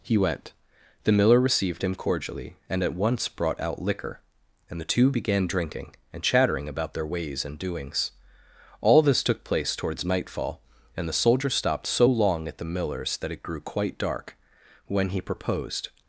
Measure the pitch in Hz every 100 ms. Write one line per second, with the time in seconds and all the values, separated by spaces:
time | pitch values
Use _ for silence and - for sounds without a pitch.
0 | - 110 90 - - _ _ _ _ _
1 | - 104 104 120 127 - 92 85 95 92
2 | - 87 - 67 65 - _ 92 87 85
3 | 107 120 - - 82 - 82 - 95 98
4 | - - _ _ _ _ _ 85 80 -
5 | 131 123 98 101 90 92 82 - - -
6 | _ 85 - 127 123 76 71 73 80 80
7 | 78 87 80 67 73 73 92 82 69 -
8 | - - - - _ - - - 107 139
9 | 147 127 - 113 - 85 73 - 82 76
10 | 87 92 - - 67 82 _ - _ -
11 | 82 - 120 131 135 - - 78 - -
12 | 123 117 101 82 80 - 82 90 80 67
13 | 65 - 82 82 - 80 - 107 104 -
14 | 90 64 - - _ _ - - _ 98
15 | 95 95 - 92 - 92 60 - - _